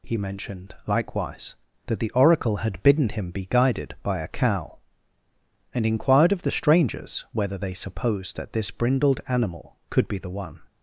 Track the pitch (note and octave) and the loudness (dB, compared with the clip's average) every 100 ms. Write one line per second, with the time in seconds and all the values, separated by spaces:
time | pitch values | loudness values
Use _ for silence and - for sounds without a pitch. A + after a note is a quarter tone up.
0 | - A2+ G2 G2 - F#2 F#2+ - - G#2+ | -4 -4 -4 -6 -10 -10 -12 -12 -2 -2
1 | A2+ G#2 D2+ - - - _ _ - G#2+ | -2 -4 -4 -6 -12 -12 _ _ -6 -4
2 | A2 B2 D3 E3 A#2 G2+ G#2+ F#2 C#3 C#3+ | 0 4 6 6 2 0 -2 4 4 4
3 | A#2 - F2+ G2 F#2 B2 C3 A#2 D2+ - | 2 -2 -4 -6 0 2 2 0 -8 -8
4 | G2+ F#2 D#2 - B2 G2 D#2 - _ _ | -4 -4 -4 -2 0 0 -6 -18 _ _
5 | _ _ _ _ _ _ _ B2 A2 A2 | _ _ _ _ _ _ _ -2 0 0
6 | - C3+ E3+ F#3+ C#3 - - F3 C#3 - | 4 4 4 2 -2 0 4 4 4 -2
7 | - - - A#2 G2+ F#2+ F#2+ F2+ - - | -8 -10 -6 -4 -2 -2 -4 -4 -4 -2
8 | A#2+ G2+ F#2 - C#2+ A2+ G#2+ - A#2 C3+ | -2 -2 -4 -8 -4 -2 -4 -2 0 2
9 | C#3+ B2+ - B2+ G#2 E2+ - _ _ - | 2 0 -2 -2 -2 -4 -14 _ _ 0
10 | A2 G2 F#2 F#2+ F2+ - - _ | 0 -4 -4 -6 -8 -12 -20 _